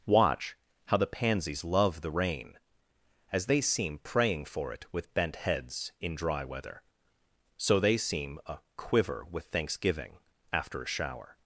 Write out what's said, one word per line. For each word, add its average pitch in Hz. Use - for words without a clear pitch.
Watch 101
how -
the 98
pansies 92
love 87
the 80
rain! 80
As 92
they 143
seem 82
praying 101
for 69
it -
with -
bent 85
heads 65
in 85
dry 76
weather, 65
so -
they 107
seem 73
a 73
quiver 76
with 82
thanksgiving 78
after 73
a 64
shower. 64